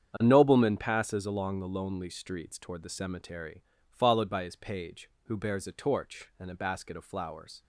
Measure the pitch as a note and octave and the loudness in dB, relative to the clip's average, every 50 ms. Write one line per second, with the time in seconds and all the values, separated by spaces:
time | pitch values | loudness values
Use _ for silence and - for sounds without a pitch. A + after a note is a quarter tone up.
0 | _ _ - G#2 A2+ A#2+ C3 C#3+ D3 C3+ C3+ B2 A#2 G#2+ G#2 - - A#2+ A2 A2+ | _ _ -2 4 6 8 10 10 10 10 8 8 8 4 2 0 -2 -2 0 0
1 | A2 - A2 G#2 F#2+ G#2 G2+ G2+ F#2+ F#2+ G2 F#2+ F#2+ F#2 F#2+ F#2+ F#2+ F#2+ F#2+ F#2 | -2 -2 -4 -4 -4 -2 -4 -4 -4 -4 -4 -6 -6 -6 -6 -6 -4 -4 -6 -6
2 | F#2 F2 - - - - F#2+ E2+ D#2+ - - - - - F2+ E2+ E2+ F2 - - | -8 -8 -10 -14 -10 -8 -8 -8 -8 -12 -16 -16 -12 -12 -12 -12 -10 -12 -8 -8
3 | F#2+ F#2 F2+ F2 - - F2 E2+ E2 D#2 D#2+ - _ _ _ _ _ _ _ - | -6 -6 -6 -8 -10 -12 -12 -10 -10 -12 -14 -16 _ _ _ _ _ _ _ 2
4 | C3 A#2+ A#2 A2+ A2 F#2+ G2+ F#2+ F2+ F2 - _ - - G#2 F#2 E2+ E2 - - | 4 4 6 4 2 -2 -4 -6 -6 -6 -12 _ -10 -8 -8 -8 -8 -10 -12 -18
5 | - _ _ _ _ - A2+ G2 G#2 G#2+ G2+ G2 - F#2+ - - - C#3+ C3 G2 | -20 _ _ _ _ -8 -6 -4 -2 -4 -4 -4 -6 -8 -14 -4 -2 0 0 0
6 | D2+ _ - - - _ _ _ F#2 F#2 F2+ - G2+ F#2 F#2 F2+ - - E2+ E2 | -2 _ -16 -18 -18 _ _ _ -12 -12 -8 -6 -4 -4 -4 -6 -8 -14 -14 -14
7 | - - - F#2+ F2 D#2+ D#2 D#2 E2 - - - _ | -12 -10 -8 -8 -8 -8 -10 -14 -18 -20 -20 -20 _